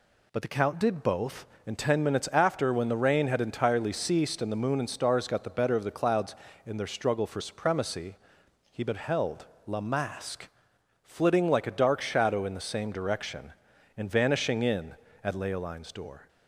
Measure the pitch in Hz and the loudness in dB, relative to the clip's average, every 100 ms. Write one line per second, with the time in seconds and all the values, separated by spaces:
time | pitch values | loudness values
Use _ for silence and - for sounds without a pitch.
0 | _ _ _ - - 139 139 165 220 170 | _ _ _ -6 -4 2 2 4 0 2
1 | 117 90 123 - - - - 110 151 151 | 0 0 -2 -6 -18 -14 -10 -4 2 4
2 | 147 135 - 147 180 - 131 123 117 117 | 4 2 2 4 4 2 0 2 0 2
3 | 131 147 139 127 110 - 123 120 110 101 | 4 4 2 0 -2 2 2 4 0 -2
4 | - 170 151 - 110 107 127 139 117 - | 0 2 0 -2 -2 0 0 0 -2 0
5 | 123 123 - 110 - - 123 117 101 - | 2 2 0 -4 -4 0 2 2 0 0
6 | 120 110 101 - - - 120 107 98 - | 2 2 0 -10 -20 -18 -10 -6 -6 -2
7 | 131 113 104 101 - - 160 165 110 90 | 0 0 -2 -4 -8 -2 0 0 -2 -6
8 | 87 98 _ _ _ _ _ - 117 113 | -10 -14 _ _ _ _ _ -6 -6 -4
9 | - 165 92 76 - - - 104 104 139 | -2 -2 -2 -4 -16 -18 -6 -6 -2 -4
10 | 127 - - - - _ _ _ _ _ | -4 -10 -12 -14 -16 _ _ _ _ _
11 | _ - 170 175 175 131 117 104 131 139 | _ 2 4 4 4 2 0 2 2 2
12 | - - 110 104 98 95 - 110 107 95 | 0 2 2 2 -2 -6 -6 -4 -4 -4
13 | 92 107 - - 71 - _ _ _ - | -2 -4 -4 -10 -14 -20 _ _ _ -10
14 | 101 113 123 143 - 117 120 101 82 - | 0 2 4 2 0 0 2 0 -4 -16
15 | - - 101 95 95 92 87 82 82 - | -20 -6 -4 -2 -4 -4 -6 -10 -12 -12
16 | 82 69 - _ | -14 -16 -20 _